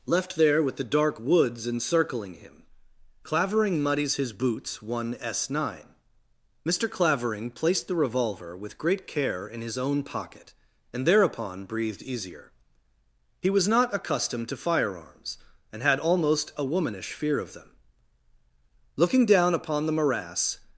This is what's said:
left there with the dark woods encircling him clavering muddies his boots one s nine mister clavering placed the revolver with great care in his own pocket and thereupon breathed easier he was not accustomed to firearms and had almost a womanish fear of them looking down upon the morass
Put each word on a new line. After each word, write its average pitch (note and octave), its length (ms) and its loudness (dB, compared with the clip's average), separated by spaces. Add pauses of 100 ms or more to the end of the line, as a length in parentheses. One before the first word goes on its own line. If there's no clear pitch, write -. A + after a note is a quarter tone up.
left F3 280 0
there D#3 280 4
with C3 140 0
the C3+ 60 -4
dark D3 380 0
woods A#2+ 480 2
encircling A#2+ 680 0
him - 280 -20 (600)
clavering F#3 600 0
muddies C#3+ 320 0
his B2 180 -4
boots A2+ 480 -2
one A#2 400 -4
s A#2 300 -4
nine A#2 460 -4 (680)
mister F#3 220 0
clavering A#2+ 640 0
placed F3+ 380 -2
the F3+ 80 -2
revolver A2 600 -2
with G2+ 220 -10
great F#3+ 300 -2
care G#2+ 400 -2
in A2+ 120 -8
his A2+ 160 -6
own C#3 280 0
pocket - 500 -10 (380)
and B2+ 120 -4
thereupon B2 600 2
breathed A2 360 -4
easier F#2 520 -8 (880)
he F#3+ 80 2
was F#3+ 160 2
not A#3 260 4
accustomed B2 580 -4
to C3 60 -4
firearms G#2+ 800 -2 (360)
and A2+ 100 -8
had C#3 160 4
almost D#3 580 2
a D3 80 -2
womanish C3 480 -2
fear D3 280 -2
of F2+ 120 -10
them - 200 -18 (1200)
looking A3 320 4
down F3+ 260 6
upon D#3 340 -2
the D#3 60 0
morass A#2 680 -2 (160)